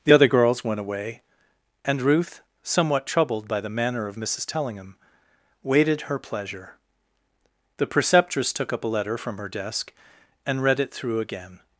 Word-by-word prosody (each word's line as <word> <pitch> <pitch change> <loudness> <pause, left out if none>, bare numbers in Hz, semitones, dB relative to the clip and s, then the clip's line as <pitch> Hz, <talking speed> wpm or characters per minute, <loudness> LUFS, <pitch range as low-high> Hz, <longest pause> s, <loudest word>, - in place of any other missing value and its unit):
The 150 - +9
other 145 -1 +11
girls 125 -1 +4
went 110 -2 -2
away 100 +2 -6 0.6
and 140 -1 0
Ruth, 150 +6 +2 0.2
somewhat 145 -6 +1
troubled 115 -10 0
by 105 -2 -2
the 110 - -7
manner 120 0 -2
of 100 +2 -10
Missus 110 -1 -3
Tellingham, 105 -11 -6 0.7
waited 150 +3 +3
her 140 - -4
pleasure. 100 -5 -8 1.1
The - - 0
Preceptress 175 -8 +4
took - - -4
up 120 - -4
a - - -2
letter 110 +1 -2
from 120 -3 -7
her 100 0 -8
desk - - -5 0.5
and 135 -1 -1
read 135 +1 +3
it 140 - -2
through 115 -3 -3
again. 90 -4 -9
120 Hz, 165 wpm, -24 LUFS, 105-140 Hz, 1.1 s, other